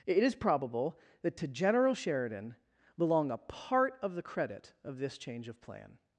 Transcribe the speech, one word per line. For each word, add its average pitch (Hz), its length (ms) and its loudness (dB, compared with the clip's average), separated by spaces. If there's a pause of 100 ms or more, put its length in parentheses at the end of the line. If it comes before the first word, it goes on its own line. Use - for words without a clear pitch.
It 185 180 6
is 254 120 4
probable 135 640 0 (220)
that 170 160 -2
to 156 100 -4
General 220 460 2
Sheridan 117 600 -4 (420)
belong 160 340 4
a 117 60 -2
part 262 640 0
of 185 140 -4
the 170 60 -6
credit 104 520 -6 (100)
of 135 140 -10
this 135 200 -6
change 120 300 -10
of 117 140 -14
plan. 104 380 -16 (180)